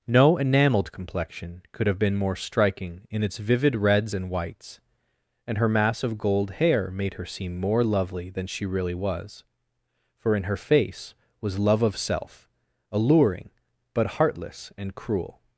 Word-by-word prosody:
No 135 +8 +7
enameled 135 -6 +3
complexion 90 -1 -8
could 110 - -2
have 100 -2 +1
been 100 -2 +2
more 95 -1 -1
striking 95 -1 -1
in 110 0 -3
its 105 0 -2
vivid 125 +5 +2
reds 105 0 +2
and 95 -2 -4
whites, 85 -2 -7 0.7
and 115 -3 -4
her 115 +1 +3
mass 110 +3 +2
of 115 -3 -3
gold 100 -1 0
hair 135 - +2
made 95 0 -4
her 90 - -8
seem 90 0 -8
more 105 +6 +2
lovely 95 -4 -2
than 95 0 -6
she 100 - -5
really 90 -2 -3
was, 95 +1 -6 0.7
for 110 -2 +1
in 100 - -3
her 100 +2 -3
face 150 -1 +1 0.3
was 100 -2 -4
love 105 +2 +3
of 105 -4 +2
self, - - -5 0.4
alluring, 110 - +4 0.4
but - - +1
heartless - - -2
and 95 -1 -8
cruel. - - -5
100 Hz, 160 wpm, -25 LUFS, 95-110 Hz, 0.7 s, No